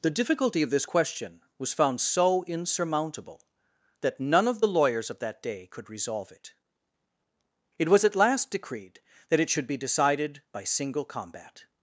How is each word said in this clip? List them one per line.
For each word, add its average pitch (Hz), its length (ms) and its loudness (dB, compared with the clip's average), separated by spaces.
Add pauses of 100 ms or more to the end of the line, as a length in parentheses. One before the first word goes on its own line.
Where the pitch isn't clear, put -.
The 165 100 2
difficulty 220 520 0
of 123 80 0
this 139 160 0
question 117 560 -2 (180)
was 131 160 -6
found 135 260 2
so 185 440 2
insurmountable, 160 960 -4 (640)
that 135 180 0
none 160 260 4
of 233 140 -2
the 214 100 2
lawyers 135 440 2
of - 80 -10
that 110 240 -8
day 95 260 -8
could - 180 -14
resolve 107 440 -8
it. - 220 -20 (1200)
It 160 120 0
was 202 140 8
at 208 120 2
last 233 340 2
decreed 107 520 -10 (280)
that 156 100 4
it 160 120 0
should 131 160 -2
be 139 100 -2
decided 143 640 0 (100)
by 98 120 -10
single 139 420 -4
combat. - 600 -14 (160)